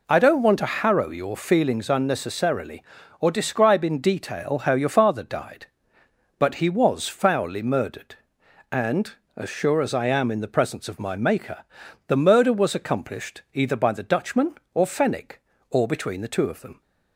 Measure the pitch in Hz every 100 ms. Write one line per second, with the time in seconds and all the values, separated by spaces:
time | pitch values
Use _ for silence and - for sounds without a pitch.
0 | - 160 254 311 233 202 165 - 226 190
1 | 82 85 95 104 - 170 147 113 107 135
2 | 135 131 117 - 175 117 76 78 _ -
3 | - _ 170 170 - - 220 190 165 147
4 | 190 190 - 95 85 135 151 131 139 -
5 | 214 127 87 80 - - - _ _ _
6 | _ _ _ _ 139 - 170 190 220 90
7 | - - 196 151 87 98 113 135 95 -
8 | - - _ _ _ _ _ 131 113 139
9 | 214 - _ - 104 - 147 156 127 131
10 | 120 139 123 107 104 - 123 - - 101
11 | 98 95 135 220 - - _ - - -
12 | - 135 160 226 247 214 196 - - 110
13 | - 101 - - _ 139 135 127 120 107
14 | 101 170 - 240 320 - _ - 185 -
15 | 277 82 - - _ _ _ 131 113 151
16 | - 92 113 - 120 78 - - _ _
17 | _